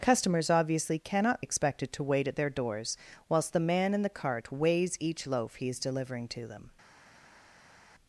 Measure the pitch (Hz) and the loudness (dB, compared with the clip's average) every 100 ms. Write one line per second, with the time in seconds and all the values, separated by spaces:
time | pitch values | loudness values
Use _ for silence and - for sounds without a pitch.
0 | - 254 196 170 156 165 160 160 - 160 | 6 4 4 2 4 4 4 0 0 -4
1 | - 196 220 - - - 147 - 139 - | -2 0 2 0 -4 0 0 -2 -8 -4
2 | 143 139 139 - 147 139 120 107 113 - | 0 2 2 -2 -2 -2 -4 -4 -6 -10
3 | - - _ 160 - 175 165 180 190 202 | -14 -20 _ 0 2 0 2 2 2 2
4 | 202 - 143 117 - 135 160 170 180 - | -2 -2 -4 -4 -6 0 2 4 0 -2
5 | 156 160 139 131 113 - 127 127 135 131 | -4 -4 -2 -2 -2 -6 -6 -4 -4 -4
6 | 127 123 120 - 117 104 - - - - | -6 -8 -8 -10 -12 -14 -18 -20 -20 -20
7 | - - - - - - - - - - | -20 -20 -20 -20 -20 -20 -20 -20 -20 -20